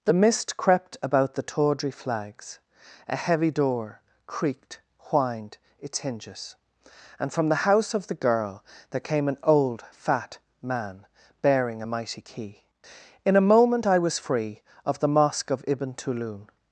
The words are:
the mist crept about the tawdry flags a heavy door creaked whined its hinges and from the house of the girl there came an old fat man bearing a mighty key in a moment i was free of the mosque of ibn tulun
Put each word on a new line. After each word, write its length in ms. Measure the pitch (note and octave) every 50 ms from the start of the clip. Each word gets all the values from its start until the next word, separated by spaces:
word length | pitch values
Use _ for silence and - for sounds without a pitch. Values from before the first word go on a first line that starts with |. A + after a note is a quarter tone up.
| _
the 80 | D#3 E3
mist 440 | F3+ G3+ A3+ A3+ - - - -
crept 400 | - - G3 F#3 F3+ - _ - - -
about 320 | C3+ D3 C3+ C3+ C3 -
the 80 | - -
tawdry 480 | - - D#3 D3 D3 D3 C#3 D3+ C#3
flags 680 | - - - C3 A#2+ G#2+ G#2 G#2 G#2 - - - - _ _ _ _ _ _ - - - -
a 80 | - -
heavy 360 | C#3+ - E3 E3+ D#3 E3 E3
door 500 | C#3 D3+ C#3+ C3+ B2+ A#2+ A2 G#2+ G#2+ _ _ _ _ _ _
creaked 560 | - - - E3+ D3 B2+ _ _ _ - - _ _ _
whined 640 | _ _ - - D3 C3 B2 A#2 A2+ G#2+ G#2 - _ _ _ _ _
its 200 | - C#3 - -
hinges 560 | - C3+ A#2+ G#2+ - G#2 F#2+ - - - - _ _ _ _ _ _ - - - - - - _
and 120 | C3+ C#3
from 180 | - E3+ D#3+ D3+
the 180 | D#3 D3 - G3+
house 240 | G3 A3 G#3+ - -
of 140 | G#3 F3
the 80 | - F#3
girl 480 | - - B2 A#2 A2+ A2 G2+ F#2+ G2+ _ - - - - _
there 100 | - C3
came 280 | _ - D#3 D3 C#3+
an 100 | C#3+ C3+ - -
old 400 | D#3 D#3 D3 C#3 B2+ A#2 A2 - -
fat 480 | _ _ - - C#3+ A#2+ - - - - _ _ _ _
man 460 | - B2+ B2+ A#2+ A2 G2+ F#2 G2 G#2 _ _ _ _ _ _ _ -
bearing 400 | C#3+ C#3 C3 B2 A#2+ A2+ A2 A2
a 20 |
mighty 380 | A2 A#2 A#2 A2+ - - -
key 420 | _ - - - A2 G2+ G#2+ _ _ _ _ _ _ - - - - - _ _ _
in 100 | G3 F#3+
a 60 | G3
moment 440 | F#3+ G3 G#3+ A3+ A#3+ A#3+ A#3+ A#3+ A3
i 140 | G#3 F#3 F3+
was 200 | E3+ E3+ -
free 440 | - - - C#3 A#2 A2 G#2+ G#2 - _ _ _ - _
of 140 | - C3+ -
the 80 | -
mosque 420 | D3 D3 D3+ D3+ C#3+ - - - -
of 140 | C#3 B2 -
ibn 280 | - C#3+ B2+ C#3 C3 B2+
tulun 540 | - - C#3 B2 A#2 A#2 A2+ G#2 G2+ G#2 _ _ _ _ _